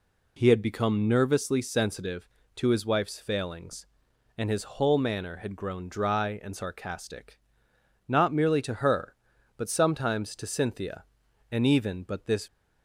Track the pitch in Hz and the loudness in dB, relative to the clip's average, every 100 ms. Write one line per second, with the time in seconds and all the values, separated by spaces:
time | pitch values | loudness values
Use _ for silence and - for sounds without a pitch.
0 | _ _ _ - 117 110 107 - 113 107 | _ _ _ 4 6 6 4 0 2 2
1 | 107 123 131 143 - 135 117 120 110 - | 4 4 4 2 2 -2 0 0 0 -2
2 | 92 90 _ _ _ - 123 113 107 107 | -8 -8 _ _ _ -2 2 2 2 -2
3 | 101 - - 104 90 85 90 - - _ | -2 -8 -4 -2 -2 -8 -14 -16 -18 _
4 | _ _ _ - 107 107 - - 139 147 | _ _ _ -4 -2 -2 -4 0 2 4
5 | 127 104 90 85 104 98 98 92 90 95 | 2 -2 -6 -8 -10 -6 -6 -6 -8 -2
6 | 104 104 104 104 98 95 92 - 92 85 | 0 2 0 -6 -10 -8 -8 -8 -10 -10
7 | - 73 - _ _ _ _ _ _ _ | -12 -16 -18 _ _ _ _ _ _ _
8 | - 131 180 151 160 156 131 113 139 98 | 0 2 2 2 2 2 -2 0 2 2
9 | - _ _ _ _ - 117 - 160 151 | -2 _ _ _ _ -8 -4 2 2 2
10 | 127 110 104 - 107 - 127 - 95 - | -2 -2 -4 -8 -8 -2 -2 -2 -8 -10
11 | - _ _ _ _ 117 123 143 107 92 | -16 _ _ _ _ 2 4 4 2 -6
12 | 92 98 - 107 - _ _ _ | -6 -8 -2 -2 -2 _ _ _